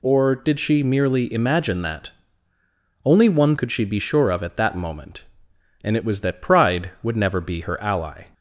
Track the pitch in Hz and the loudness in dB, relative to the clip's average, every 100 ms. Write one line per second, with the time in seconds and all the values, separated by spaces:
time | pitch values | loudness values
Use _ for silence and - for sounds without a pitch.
0 | 127 135 135 131 - 143 - 151 131 135 | 2 2 2 0 -2 -2 0 2 2 2
1 | 139 131 120 110 120 160 151 90 85 78 | 2 0 0 0 0 0 0 -4 -4 -8
2 | - _ _ _ _ _ _ _ _ _ | -14 _ _ _ _ _ _ _ _ _
3 | 127 185 226 156 147 147 120 - 101 104 | 4 6 6 4 2 2 -2 -4 -2 -2
4 | - 151 123 87 87 - 110 87 85 76 | 0 0 2 0 -4 -2 -2 -2 -8 -8
5 | - - - _ _ _ _ _ - 110 | -14 -20 -20 _ _ _ _ _ -2 -2
6 | 110 101 92 - - 185 113 90 92 - | -2 -4 -4 -6 2 4 4 0 -6 -8
7 | 113 113 98 92 85 85 85 87 104 95 | -4 0 0 0 -4 -6 -6 -6 -4 -4
8 | 80 65 - _ | -6 -12 -20 _